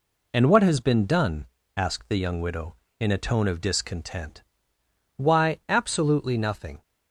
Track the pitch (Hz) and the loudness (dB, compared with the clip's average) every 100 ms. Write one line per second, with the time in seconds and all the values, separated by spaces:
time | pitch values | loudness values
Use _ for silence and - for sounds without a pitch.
0 | _ _ _ 123 131 180 196 143 - 117 | _ _ _ 2 6 6 6 2 2 2
1 | 98 175 117 78 69 _ _ - 90 - | 2 0 0 -4 -10 _ _ -4 -4 -4
2 | - 101 90 87 85 85 82 - _ _ | -4 -2 -2 -2 -4 -6 -10 -14 _ _
3 | 110 98 - 117 101 85 98 90 - 87 | -2 -2 0 0 0 -2 -2 -4 -6 -10
4 | - 92 78 - _ _ _ _ _ _ | -8 -10 -10 -16 _ _ _ _ _ _
5 | _ - 139 160 160 156 - 208 - - | _ -4 2 2 2 -2 -2 -2 0 -2
6 | 151 147 127 120 107 101 80 71 _ _ | 2 2 0 -2 -2 -4 -10 -14 _ _
7 | _ | _